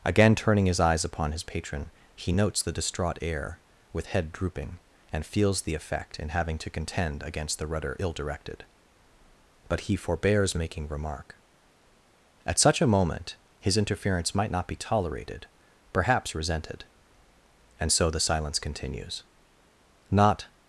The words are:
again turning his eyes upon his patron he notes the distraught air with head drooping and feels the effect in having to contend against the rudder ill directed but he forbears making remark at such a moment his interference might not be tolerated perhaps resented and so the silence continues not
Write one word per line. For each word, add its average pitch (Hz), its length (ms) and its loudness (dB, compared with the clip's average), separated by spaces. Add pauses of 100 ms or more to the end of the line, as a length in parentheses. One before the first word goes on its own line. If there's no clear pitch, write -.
again 107 320 8
turning 101 300 4
his 90 140 2
eyes 82 260 4
upon 78 260 -2
his 80 120 -6
patron - 480 -8 (240)
he - 160 -4
notes 95 320 2
the 85 100 -4
distraught - 500 -2
air 80 400 -6 (300)
with 82 160 -4
head 82 260 -2
drooping 87 480 -6 (320)
and 78 140 -2
feels 101 360 2
the 78 140 -2
effect - 440 -6
in 78 100 -6
having 80 300 -2
to - 100 -8
contend 78 540 -4
against 76 340 -6
the 78 100 -6
rudder 76 320 -4
ill 87 140 -2
directed - 520 -8 (1000)
but 85 140 -2
he 101 140 0
forbears 95 600 2
making 80 340 -4
remark 73 500 -8 (1080)
at 87 140 0
such - 220 6
a 165 60 4
moment 98 500 2 (220)
his 98 180 0
interference 98 580 0
might 101 160 0
not 90 160 -2
be - 80 -6
tolerated - 720 -4 (440)
perhaps 98 440 2
resented 80 480 -4 (960)
and 82 100 0
so 82 220 4
the 80 80 -4
silence 78 400 0
continues 69 640 -8 (880)
not 101 360 4 (220)